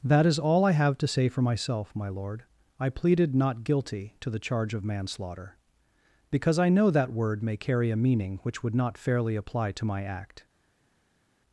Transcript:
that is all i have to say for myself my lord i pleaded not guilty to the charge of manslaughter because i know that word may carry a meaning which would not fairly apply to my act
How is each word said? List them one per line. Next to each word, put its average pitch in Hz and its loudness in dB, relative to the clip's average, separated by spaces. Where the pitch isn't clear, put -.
that 147 4
is 160 2
all 165 2
i 196 4
have 147 2
to 147 0
say 127 2
for 127 0
myself 117 -2
my 104 -4
lord 98 -8
i 131 -2
pleaded 170 2
not 131 0
guilty 107 -4
to 127 -4
the 110 -4
charge 113 -2
of 104 -6
manslaughter 95 -8
because 156 2
i 175 4
know 196 6
that 143 2
word 110 0
may 110 -2
carry 120 0
a 110 0
meaning 104 0
which - -8
would 117 -2
not 123 -2
fairly 120 0
apply 107 -4
to - -6
my 98 -2
act 98 -10